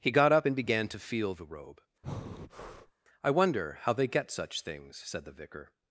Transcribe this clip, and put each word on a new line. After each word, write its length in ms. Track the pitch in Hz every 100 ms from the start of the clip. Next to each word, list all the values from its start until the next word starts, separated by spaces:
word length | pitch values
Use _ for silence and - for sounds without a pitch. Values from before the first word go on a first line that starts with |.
He 80 | 131
got 240 | 131 147
up 140 | 156
and 100 | 147
began 320 | 135 113 110 104
to 100 | 104
feel 360 | - 113 104
the 80 | 87
robe. 380 | 78 78 69 71 _ _ - - - 95 - - - - - _ _ _
"I 80 | 143
wonder 480 | 147 190 120 78 78
how 100 | -
they 160 | 117 131
get 200 | 151 -
such 320 | - 82 -
things," 360 | - 73 69 -
said 260 | - 82
the 80 | 73
Vicar. 420 | 71 78 78 71 _ _